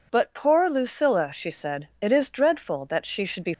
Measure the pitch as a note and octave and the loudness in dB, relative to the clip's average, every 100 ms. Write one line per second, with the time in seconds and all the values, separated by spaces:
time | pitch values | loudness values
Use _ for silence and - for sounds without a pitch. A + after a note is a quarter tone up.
0 | _ A#3 - - C#4+ D#4 F4+ C4+ B3+ - | _ 0 0 0 4 4 4 0 -2 0
1 | D4 G3 C#3+ - E3+ - D3+ C#3+ D3 _ | 2 2 0 -6 -6 -6 -6 -6 -10 _
2 | G#3 C#4 C4+ - D4 E4 - C#3+ C#3 D#3+ | 2 2 2 0 0 0 -4 -8 -4 -4
3 | - - F#3+ - F3 | -4 -6 -4 -4 -6